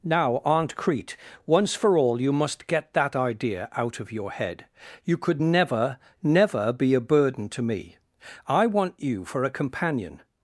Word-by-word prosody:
"Now, 165 -8 +1
Aunt 155 0 +1
Crete, - - -3 0.3
once 175 +6 +3
for 205 -4 +4
all 120 -6 +3
you 135 +2 +1
must 145 0 -1
get 155 -2 -2
that 140 0 +1
idea 120 -7 -2
out 120 0 -4
of 115 -1 -11
your 105 -3 -7
head. - - -6 0.4
You 170 - +2
could 170 -3 -1
never 155 -6 +2 0.2
never 155 - +4
be 130 +2 +1
a 130 - +4
burden 130 -4 +2
to - - -7
me. 115 -2 -5 0.5
I 215 - +4
want 205 -5 +1
you 120 -10 -4
for 130 +9 -3
a 135 - +1
companion. 135 - -4
140 Hz, 175 wpm, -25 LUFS, 120-165 Hz, 0.5 s, for